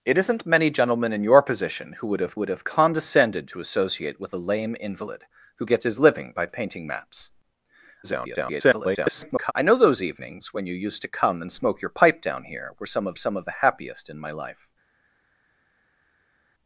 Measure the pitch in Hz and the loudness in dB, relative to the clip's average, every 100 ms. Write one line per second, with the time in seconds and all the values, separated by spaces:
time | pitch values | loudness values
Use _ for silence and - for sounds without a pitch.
0 | - 147 185 226 175 165 160 143 123 120 | 2 2 2 -2 2 2 4 2 2 2
1 | 117 107 104 135 139 110 82 - - 82 | 0 0 8 8 8 -2 -2 -4 -12 -10
2 | 110 95 87 - 98 92 - - 160 156 | -4 -2 -2 -4 -4 -4 -2 2 2 2
3 | - 147 120 90 69 90 82 104 95 - | 4 4 4 0 -8 -10 -4 0 0 -2
4 | 76 69 95 90 87 107 110 113 104 92 | -6 -8 -10 -8 -2 -2 -2 -6 -8 -8
5 | 107 53 - _ _ _ 113 117 120 107 | -10 -12 -16 _ _ _ 0 2 2 6
6 | 147 92 64 87 85 - 104 95 78 71 | 6 6 -8 -6 -6 -4 -8 -8 -8 -8
7 | - - - _ _ _ _ _ - _ | -8 -12 -12 _ _ _ _ _ -20 _
8 | - 64 60 69 65 73 135 113 95 98 | -6 -6 -4 -6 -4 2 2 4 0 0
9 | 73 - - 127 - - 156 254 208 110 | -2 -2 -4 -4 -2 0 2 6 6 4
10 | 90 69 62 85 - 107 92 90 104 - | -2 -6 -14 -12 -10 -8 -6 -6 -6 -6
11 | - - 117 87 90 - 120 - 92 - | -8 0 0 0 -6 -2 -2 -2 -8 4
12 | 87 - 87 65 65 69 - - 101 117 | 4 4 -6 -6 -10 -12 -12 -10 -4 -2
13 | 98 85 117 98 87 - 131 - 64 - | -2 -4 -4 -4 -8 0 0 0 -14 -14
14 | - 76 76 78 65 - _ _ _ _ | -14 -12 -10 -10 -12 -14 _ _ _ _
15 | _ _ _ _ _ _ _ _ _ _ | _ _ _ _ _ _ _ _ _ _
16 | _ _ _ _ _ _ | _ _ _ _ _ _